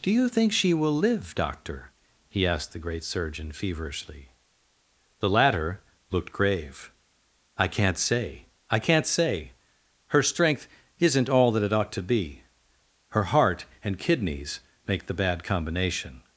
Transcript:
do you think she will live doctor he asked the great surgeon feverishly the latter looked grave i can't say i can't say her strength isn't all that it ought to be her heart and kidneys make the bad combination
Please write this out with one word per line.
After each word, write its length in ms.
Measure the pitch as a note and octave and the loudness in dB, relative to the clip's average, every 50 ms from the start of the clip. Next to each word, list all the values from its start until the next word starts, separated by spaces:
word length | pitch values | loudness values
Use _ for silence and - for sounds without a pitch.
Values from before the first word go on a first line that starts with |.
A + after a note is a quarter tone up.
do 80 | - F#3 | 2 2
you 200 | G#3+ A#3+ B3+ B3 | 2 4 2 2
think 220 | - A3+ A3+ G#3+ | 2 2 2 4
she 220 | G#3 - - F3+ E3+ | 2 2 2 2 2
will 220 | D#3 D3+ D3+ D3+ | 2 2 0 2
live 400 | D3 F3+ A#3 A#3+ F#3+ G2+ E2+ - | 2 2 0 0 -2 -4 -6 -2
doctor 560 | - E2 D2 C#2+ - _ - D2 C2+ - - _ _ _ _ _ _ _ _ | -2 -2 -2 -4 -10 _ -10 -10 -10 -12 -20 _ _ _ _ _ _ _ _
he 160 | - G#2 F#2 | 0 0 2
asked 260 | F2+ E2+ E2 - - | 2 2 -2 -4 -8
the 80 | - E2+ | -12 -8
great 240 | D#2+ E2+ E2 E2 - | -6 -6 -6 -6 -6
surgeon 480 | - - F#2+ E2+ D#2 C#2+ D2 D#2 D#2 | -6 -4 -4 -4 -4 -8 -10 -10 -12
feverishly 760 | D2+ - - F#2+ E2+ D#2 D#2+ D2+ D2 - - - D2 D2 C#2 _ _ _ _ _ _ _ _ _ _ _ _ _ _ _ _ _ _ _ | -8 -6 -6 -4 -4 -4 -8 -8 -8 -10 -12 -14 -18 -18 -20 _ _ _ _ _ _ _ _ _ _ _ _ _ _ _ _ _ _ _
the 100 | - G2 | 0 2
latter 520 | F#2+ A2 C3 C#3 A2+ E2+ D#2 E2 F#2+ - _ _ _ _ _ _ | 4 4 4 4 2 0 -2 -4 -6 -8 _ _ _ _ _ _
looked 220 | F#2+ F2+ - - | -2 -2 -2 -4
grave 600 | - - G2 G2+ G2 F2 D2+ C#2+ C2+ - - - _ _ _ _ _ _ _ _ _ _ _ _ _ | -2 0 0 2 2 -2 -4 -10 -16 -18 -20 -20 _ _ _ _ _ _ _ _ _ _ _ _ _
i 100 | - F#2+ | 0 0
can't 300 | F2+ - - G#2 F#2+ F2+ | 0 2 2 2 2 2
say 480 | - - - A#2 B2 A2 D2+ C2+ - - _ _ _ _ _ | 0 -2 -2 -2 -2 -2 -6 -10 -14 -20 _ _ _ _ _
i 100 | A2 A2 | -2 0
can't 260 | - - E3 D#3 - | 2 2 2 2 2
say 460 | - - - E3+ D3+ G#2 E2 C#2+ C2+ - _ _ _ _ _ _ _ _ _ _ _ | 0 0 0 0 0 0 -4 -6 -12 -18 _ _ _ _ _ _ _ _ _ _ _
her 140 | - C#3+ | 2 2
strength 460 | C3 - - - E3+ D#3 D3 - - - - - _ _ _ _ | 2 2 0 2 2 2 2 -2 -6 -20 -20 -20 _ _ _ _
isn't 280 | F3 E3 B2+ C3+ B2+ B2 | 0 2 4 2 2 4
all 220 | C3+ C3 B2+ A#2+ | 4 6 6 6
that 100 | G#2+ A2 | 4 2
it 100 | G#2 G2 | 2 2
ought 200 | G#2+ G#2+ G2+ - | 2 0 0 -2
to 100 | - G#2 | -4 -8
be 420 | F2+ F#2 B2 A2 F2 D2 C#2 - - _ _ _ _ _ _ _ _ _ _ _ _ _ | -2 0 0 0 0 -4 -10 -16 -20 _ _ _ _ _ _ _ _ _ _ _ _ _
her 140 | - - G2 | 0 0 0
heart 400 | F2+ B2 D3+ C3 G2 F2 - - - - _ | 4 4 4 4 4 2 -2 -8 -20 -20 _
and 160 | - G#2 F#2+ - | -6 -6 -6 -2
kidneys 640 | - - E3+ C3+ G#2+ E2+ D2 C#2 C#2+ - - - _ _ _ _ _ | 0 0 0 0 0 -4 -4 -6 -8 -10 -12 -12 _ _ _ _ _
make 200 | - G2 F2+ - | -4 -4 -4 -2
the 80 | - F#2+ | -6 -4
bad 280 | F#2 G2 F#2 F2 E2 | 0 0 0 0 -2
combination 800 | - - G2+ F2+ D#2 D#2+ E2 F2+ F#2 F2+ E2+ - - - C2+ B1+ _ _ _ | -2 -2 -2 -2 -2 -2 -2 0 0 0 -2 -4 -8 -12 -16 -18 _ _ _